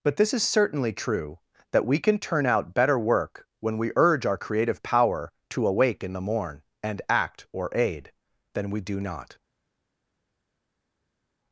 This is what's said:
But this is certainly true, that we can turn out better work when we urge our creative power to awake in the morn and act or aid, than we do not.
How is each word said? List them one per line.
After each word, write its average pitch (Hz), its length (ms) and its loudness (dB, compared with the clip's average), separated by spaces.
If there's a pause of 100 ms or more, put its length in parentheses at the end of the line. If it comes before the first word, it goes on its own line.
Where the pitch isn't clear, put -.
But 143 120 0
this 208 180 2
is 233 80 -2
certainly 143 520 0
true, 80 440 -4 (320)
that 110 160 2
we 135 140 2
can 208 180 2
turn 151 300 0
out 101 260 0
better 131 240 4
work 107 480 0 (140)
when 110 180 -2
we 113 180 -2
urge 151 300 4
our 101 120 0
creative 110 440 -2
power 98 500 2 (200)
to 117 160 0
awake 107 360 2
in 92 100 -6
the 92 80 -6
morn 95 420 -4 (180)
and 107 260 -6
act 110 440 -2
or 92 220 -4
aid, 95 380 -2 (420)
than 101 180 -4
we 104 100 -4
do 98 180 -6
not. 90 380 -10 (2250)